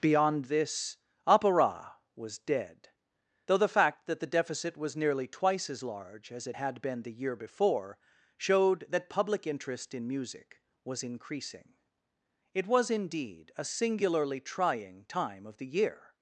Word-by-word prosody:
Beyond 150 -2 +5
this, 150 +2 0 0.3
opera 205 -5 +6 0.2
was 110 -1 -9
dead, 110 - -3 0.6
though 190 - +5
the 210 +1 +5
fact 200 -8 +4
that 165 -2 -2
the - - -3
deficit 165 0 0
was 150 -1 -5
nearly 145 -4 +1
twice 190 +3 +1
as 135 -2 -7
large 105 -1 -10
as 120 +1 -9
it 120 - -7
had 135 -2 -4
been 130 -3 -4
the 120 0 -10
year 130 +3 -4
before 120 - 0 0.4
showed 190 -1 +4
that 180 0 -1
public 205 0 0
interest 135 -5 -6
in 120 -3 -6
music 130 -3 -7 0.2
was 130 -1 -5
increasing. 125 +3 -9 0.8
It 190 +1 -1
was 245 -1 +4
indeed 155 - -4
a - - -4
singularly 175 - +1
trying 105 - -2
time 100 - -4
of 110 -1 -16
the 135 - -9
year. 130 - -1
150 Hz, 150 wpm, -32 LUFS, 125-185 Hz, 0.8 s, opera